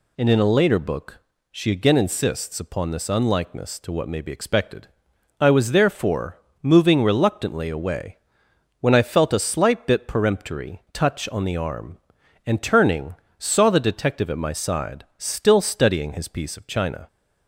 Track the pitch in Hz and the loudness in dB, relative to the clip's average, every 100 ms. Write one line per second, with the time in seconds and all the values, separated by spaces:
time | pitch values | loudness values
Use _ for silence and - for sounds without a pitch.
0 | _ - 117 113 104 117 170 101 73 69 | _ -2 2 4 4 4 4 2 -2 -8
1 | - - _ _ _ - 110 92 127 151 | -8 -20 _ _ _ -6 -4 0 2 2
2 | 95 - 117 - - - 90 101 85 80 | 2 -2 -4 -4 -10 -12 -8 -6 -4 -6
3 | - 113 120 92 85 - - - - 82 | -4 -2 0 0 -2 -10 -14 -12 -8 -6
4 | 58 80 73 69 - 110 - - - _ | -6 -8 -8 -12 -2 -2 -2 -14 -20 _
5 | _ _ _ _ 143 139 117 165 208 - | _ _ _ _ 4 4 4 2 2 0
6 | 107 76 60 - _ _ 135 170 170 156 | -2 -2 -6 -14 _ _ 4 6 6 4
7 | 107 104 196 - 104 80 80 78 90 73 | 2 2 0 -2 -8 -6 -6 -4 -4 -6
8 | 98 - _ _ _ _ _ _ 123 123 | -8 -18 _ _ _ _ _ _ 4 4
9 | 117 170 160 107 - - 208 240 - 120 | 4 2 2 0 -2 2 2 0 0 0
10 | - 117 107 98 - 76 64 92 _ - | 0 0 0 -2 -6 -10 -10 -14 _ -2
11 | 147 - - 107 95 85 82 62 57 90 | -2 -2 -8 -4 -4 -4 -4 -8 -12 -18
12 | _ _ _ _ - 113 - 226 151 80 | _ _ _ _ -4 -4 2 4 4 0
13 | 69 - _ _ - - 220 175 120 - | -6 -16 _ _ -2 2 4 4 0 -2
14 | 139 - 87 76 78 76 - 82 57 67 | -6 -2 -4 -2 -4 -6 -4 -4 -6 -12
15 | - _ - - 208 214 190 - 117 87 | -20 _ -10 0 4 4 2 0 2 2
16 | 73 71 80 - 76 - - - 92 58 | -4 -8 -10 -8 -10 -12 -8 -6 -4 -8
17 | - _ _ _ | -16 _ _ _